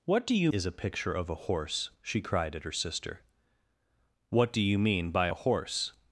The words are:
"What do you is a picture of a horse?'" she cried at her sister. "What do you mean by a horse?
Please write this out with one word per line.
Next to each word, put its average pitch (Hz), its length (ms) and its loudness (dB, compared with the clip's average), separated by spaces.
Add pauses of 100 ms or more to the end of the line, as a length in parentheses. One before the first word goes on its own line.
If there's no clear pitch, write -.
"What 220 200 2
do 254 100 2
you 170 160 4
is 95 140 0
a 90 60 0
picture - 420 -4
of 85 160 -2
a 80 180 -6
horse?'" 78 440 -2 (100)
she - 200 -2
cried 80 360 -2
at 78 80 -10
her 80 80 -6
sister. - 500 -8 (1080)
"What 117 200 4
do 113 100 0
you 101 160 6
mean 98 340 2
by 90 180 2
a 87 80 0
horse? - 580 -2 (200)